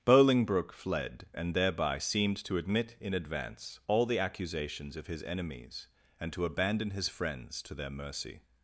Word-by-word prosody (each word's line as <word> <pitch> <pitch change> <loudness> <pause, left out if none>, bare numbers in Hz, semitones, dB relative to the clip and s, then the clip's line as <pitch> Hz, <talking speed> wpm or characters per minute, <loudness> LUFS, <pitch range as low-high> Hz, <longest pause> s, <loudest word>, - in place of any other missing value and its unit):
Bolingbroke 130 -2 +8
fled, - - -4
and 85 0 -4
thereby 80 -7 +3
seemed 100 +4 +2
to 95 - 0
admit 110 +6 0
in 100 -3 -4
advance 75 -8 -5
all 110 +3 +4
the 120 -1 +2
accusations 75 -7 -3
of - - -8
his 80 -2 -6
enemies 85 -8 -6 0.3
and 80 0 -4
to 85 +3 -1
abandon 105 +5 +1
his 95 -2 0
friends 80 -9 -4
to - - -10
their 70 -1 -6
mercy. 70 0 -7
90 Hz, 160 wpm, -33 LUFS, 75-105 Hz, 0.3 s, Bolingbroke